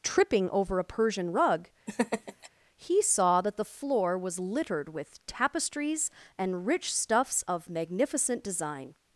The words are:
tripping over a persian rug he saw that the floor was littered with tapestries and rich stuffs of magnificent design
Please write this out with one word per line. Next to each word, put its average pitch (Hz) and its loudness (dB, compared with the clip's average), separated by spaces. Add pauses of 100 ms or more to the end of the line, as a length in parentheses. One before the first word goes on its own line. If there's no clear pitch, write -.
tripping 233 4
over 190 0
a 180 -2
persian 196 0
rug 185 2 (1080)
he 381 2
saw 180 4
that 202 -2
the 214 -2
floor 202 0
was 180 -4
littered 180 -2
with 156 -12
tapestries 294 -2 (280)
and 185 -2
rich 311 0
stuffs - 2
of 175 -4
magnificent 185 0
design 151 -6 (180)